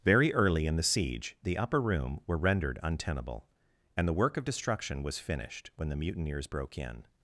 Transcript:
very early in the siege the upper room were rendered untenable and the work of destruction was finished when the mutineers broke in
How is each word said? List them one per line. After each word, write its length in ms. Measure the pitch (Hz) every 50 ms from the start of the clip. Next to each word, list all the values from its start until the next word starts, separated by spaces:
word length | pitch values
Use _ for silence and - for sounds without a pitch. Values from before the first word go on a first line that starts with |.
| _
very 300 | 98 98 120 147 165 -
early 320 | 127 101 95 82 80 78
in 120 | 78 78
the 60 | 82 82
siege 540 | - - 85 - 67 60 57 - - - _ -
the 140 | 92 90
upper 220 | - 113 - - 147
room 420 | 123 110 95 78 65 62 71 76 _
were 120 | - 85
rendered 420 | 80 80 92 98 98 78 69 64 -
untenable 680 | - 80 82 76 - 87 76 65 60 62 58 55 - _ _ _ _ _ _ _ _ _ _
and 120 | - 87
the 60 | 87 80
work 220 | 87 113 143 -
of 80 | 156 127
destruction 600 | 147 131 - - - 110 - - - 80 69 71
was 160 | 73 69 -
finished 500 | - - 82 67 57 - - - _ - _
when 140 | - 80 76
the 60 | 71
mutineers 520 | 73 78 87 - 87 80 76 71 71 67
broke 320 | - - 73 67 - - -
in 260 | 69 60 58 57 - _ _ _